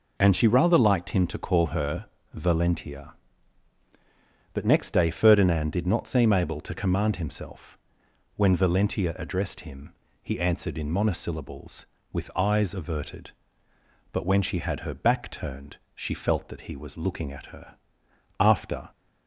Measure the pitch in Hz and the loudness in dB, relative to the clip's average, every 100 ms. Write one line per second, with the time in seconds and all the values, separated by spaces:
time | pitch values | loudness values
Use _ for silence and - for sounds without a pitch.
0 | _ _ 101 95 117 120 170 170 110 95 | _ _ 4 4 4 4 4 4 4 2
1 | - 98 90 - - 87 80 80 73 78 | 0 0 0 -2 0 2 2 0 -2 -4
2 | - _ _ 82 87 82 87 85 76 69 | -8 _ _ -4 0 2 2 0 -6 -12
3 | 73 _ _ _ _ _ _ _ _ _ | -14 _ _ _ _ _ _ _ _ _
4 | _ _ _ _ _ 104 101 139 - 98 | _ _ _ _ _ -4 2 2 2 2
5 | 85 - 110 101 92 82 76 87 82 107 | 2 4 6 6 6 2 0 -2 0 -2
6 | - 127 117 98 80 76 - 95 92 92 | 0 2 4 2 0 -4 -6 -4 0 2
7 | 107 101 76 - 71 - - - _ _ | 0 -2 -6 -6 -12 -14 -20 -20 _ _
8 | _ _ _ - 101 90 92 92 101 - | _ _ _ 0 2 4 4 4 2 0
9 | 87 80 80 95 101 - 78 69 76 _ | -2 -4 -4 -2 -2 -6 -8 -12 -14 _
10 | _ _ - 101 87 85 - 76 76 87 | _ _ -6 -2 0 0 -4 -4 -2 0
11 | 107 87 - 78 69 69 - - - _ | 0 0 -2 -4 -8 -12 -10 -12 -14 _
12 | _ 87 - - 101 104 98 98 80 78 | _ -6 -4 -2 2 2 0 -2 -4 -4
13 | 73 78 76 _ _ _ _ _ _ _ | -4 -10 -16 _ _ _ _ _ _ _
14 | _ - 90 98 95 87 80 71 82 71 | _ -6 0 0 0 -4 -4 -4 -6 -2
15 | - 127 - - 76 67 71 - _ - | 0 -2 -6 -8 -8 -8 -14 -18 _ -14
16 | - 82 - 78 - 82 - 71 73 - | -8 -4 0 -2 -2 -14 -10 -10 -10 -4
17 | 85 - 73 69 - 76 73 _ _ _ | -4 -4 -8 -8 -14 -16 -18 _ _ _
18 | _ _ _ _ 104 107 - 67 - _ | _ _ _ _ 4 4 0 -8 -8 _
19 | _ _ | _ _